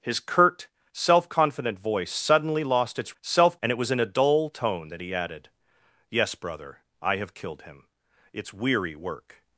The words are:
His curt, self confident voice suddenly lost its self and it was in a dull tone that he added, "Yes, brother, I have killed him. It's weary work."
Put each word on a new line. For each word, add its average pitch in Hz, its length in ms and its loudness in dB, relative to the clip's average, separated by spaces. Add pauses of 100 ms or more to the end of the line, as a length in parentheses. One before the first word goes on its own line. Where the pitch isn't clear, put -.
His 120 180 -4
curt, - 480 2 (240)
self 175 380 4
confident 131 500 0
voice 101 320 -2
suddenly 156 520 2
lost 123 360 0
its - 200 -10
self - 400 4
and 117 120 0
it 117 40 -2
was 120 140 -2
in 127 80 0
a 117 60 2
dull 143 440 2
tone 92 380 -4
that 82 140 -12
he 90 120 -8
added, 85 360 -6 (600)
"Yes, 113 240 0
brother, 73 460 -12 (220)
I 98 160 0
have 98 160 -8
killed 80 300 -12
him. 71 240 -20 (460)
It's - 200 -10
weary 101 420 -2
work." 78 480 -12 (140)